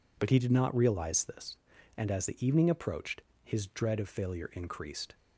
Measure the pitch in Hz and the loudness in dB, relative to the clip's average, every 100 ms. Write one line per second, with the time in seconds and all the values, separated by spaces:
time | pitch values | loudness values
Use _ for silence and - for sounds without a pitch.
0 | _ _ 107 131 123 123 131 127 120 98 | _ _ 4 4 6 4 4 4 2 2
1 | 82 - - - - - _ - - - | 0 -2 -4 -10 -16 -18 _ -20 -18 -6
2 | 104 98 - - 127 151 170 160 - 80 | -2 0 -2 -2 2 4 4 2 -2 -6
3 | - - _ _ - 110 98 - 113 107 | -8 -12 _ _ -4 -4 -4 -4 -2 -2
4 | 98 - 92 90 - 90 85 - 76 76 | -4 -4 -4 -4 -8 -8 -8 -8 -10 -10
5 | - - _ | -12 -16 _